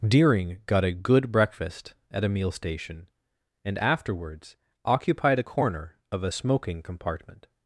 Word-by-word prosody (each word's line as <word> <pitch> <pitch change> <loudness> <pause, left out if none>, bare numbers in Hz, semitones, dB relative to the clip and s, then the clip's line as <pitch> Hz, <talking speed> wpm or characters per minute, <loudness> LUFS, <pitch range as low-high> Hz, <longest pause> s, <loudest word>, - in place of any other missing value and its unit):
Deering 105 - +5
got 100 -4 +3
a 90 -2 +1
good 130 +7 +3
breakfast 110 -1 0 0.2
at 100 - -4
a 105 - +2
meal 95 -2 -1
station 85 0 -8 0.6
and 100 0 -4
afterwards 85 - -2 0.3
occupied 140 +1 +3
a 125 - +1
corner 80 -8 -3
of 95 -1 -3
a 95 - -1
smoking 90 -6 -1
compartment. 90 0 -9
100 Hz, 140 wpm, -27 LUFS, 90-125 Hz, 0.6 s, Deering